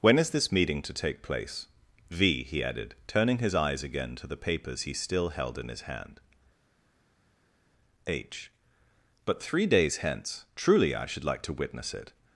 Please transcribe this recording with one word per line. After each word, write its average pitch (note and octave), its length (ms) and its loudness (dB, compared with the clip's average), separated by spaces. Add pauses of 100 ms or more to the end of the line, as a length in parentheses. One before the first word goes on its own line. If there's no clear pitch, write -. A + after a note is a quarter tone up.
When A2+ 160 8
is D#3+ 140 2
this - 200 0
meeting D#2 300 4
to - 120 -10
take - 280 -4
place - 460 -8 (420)
V E2+ 340 2
he C#2+ 200 -4
added, A#1+ 320 -6 (140)
turning A#2+ 320 2
his G2+ 160 0
eyes C#2+ 260 2
again C2 360 -6
to - 100 -14
the D2 100 -8
papers D#2 440 -4
he C#2 120 -6
still F2 360 -2
held C#2 280 -6
in A#1+ 120 -8
his A#1 200 -10
hand. G#1 300 -10 (1900)
H - 460 -8 (720)
But - 180 0
three G3 240 0
days F2+ 300 6
hence! - 580 -6
truly B2+ 400 6
I A#1+ 120 -4
should - 180 -8
like C2+ 200 -2
to D#2 100 -4
witness C2 400 -6
it - 180 -12 (220)